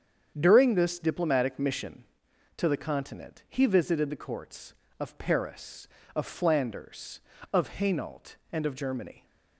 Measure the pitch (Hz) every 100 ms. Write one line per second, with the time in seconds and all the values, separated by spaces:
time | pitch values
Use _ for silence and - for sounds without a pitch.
0 | _ _ _ 147 170 220 269 196 175 -
1 | 160 156 170 131 127 - 139 - 90 -
2 | - _ _ _ _ - 170 143 - 143
3 | 131 95 69 - _ - 262 185 156 160
4 | 147 143 - 107 80 - - _ _ _
5 | 139 _ - 151 87 - - - - -
6 | - - - - 170 156 123 95 67 -
7 | - - _ - - 185 147 - 202 165
8 | 90 64 - - _ 160 151 131 135 131
9 | 95 - _ _ _